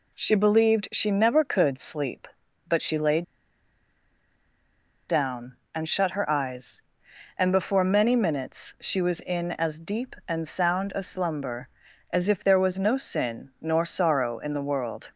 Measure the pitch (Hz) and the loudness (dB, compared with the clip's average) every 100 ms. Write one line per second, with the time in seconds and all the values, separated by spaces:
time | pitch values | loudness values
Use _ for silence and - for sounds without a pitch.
0 | _ - - 214 208 214 220 220 - - | _ -4 2 4 6 6 4 2 0 -2
1 | 214 196 220 285 285 - 151 131 - 151 | 0 2 4 2 2 2 2 2 0 0
2 | 139 82 - _ _ _ _ 170 - 156 | -4 -6 -18 _ _ _ _ -2 0 0
3 | 151 156 175 _ _ _ _ _ _ _ | 2 0 -2 _ _ _ _ _ _ _
4 | _ _ _ _ _ _ _ _ _ _ | _ _ _ _ _ _ _ _ _ _
5 | - 160 135 123 123 - _ 160 160 - | -2 0 0 -4 -10 -18 _ -6 -2 0
6 | 190 185 170 147 131 127 - - _ _ | 0 -2 -2 -2 -2 -6 -8 -8 _ _
7 | _ - - - 185 185 - 196 185 202 | _ -20 -18 -2 2 2 2 2 4 2
8 | 226 247 190 143 127 - - - - 196 | 4 2 0 -2 -4 -4 -6 -6 -4 0
9 | 180 170 - 175 175 - 165 156 165 220 | 0 -2 -2 -4 -4 -2 -2 -4 -4 -4
10 | 254 - - 165 160 - 175 185 196 - | -6 -12 -6 -4 -2 0 0 0 -2 -4
11 | 190 - 175 151 135 120 - _ - _ | -4 -2 -2 -2 -6 -8 -12 _ -20 _
12 | _ 180 180 - 196 190 190 180 196 262 | _ -2 0 0 4 4 4 2 0 0
13 | - 160 123 117 135 _ 160 160 170 - | 0 0 -2 -6 -14 _ 0 0 2 2
14 | 165 143 120 117 147 147 143 139 120 110 | 2 2 0 -2 -4 -4 -2 -2 -2 -6
15 | - | -12